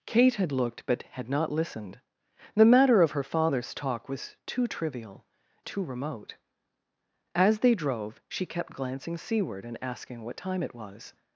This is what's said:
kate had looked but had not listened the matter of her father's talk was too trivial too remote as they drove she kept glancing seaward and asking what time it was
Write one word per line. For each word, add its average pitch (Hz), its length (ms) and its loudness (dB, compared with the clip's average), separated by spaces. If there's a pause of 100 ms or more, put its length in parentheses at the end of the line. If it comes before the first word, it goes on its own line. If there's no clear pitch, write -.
kate 247 300 4
had 175 160 -2
looked 127 340 -2
but 123 260 0
had 120 180 -10
not 143 220 -2
listened 117 480 -6 (560)
the 220 100 8
matter 247 360 8
of 160 100 4
her 143 120 -2
father's 156 500 0
talk 131 360 -4
was - 260 -8 (100)
too 247 220 -2
trivial 117 580 -8 (340)
too - 220 -6
remote 127 540 -6 (960)
as 208 260 4
they 247 140 6
drove 123 540 -4
she - 180 -4
kept - 280 -6
glancing 135 420 -6
seaward 143 480 -2
and 120 180 -8
asking 123 400 -8
what 110 140 -8
time 185 260 -4
it - 120 -4
was 110 400 -14 (220)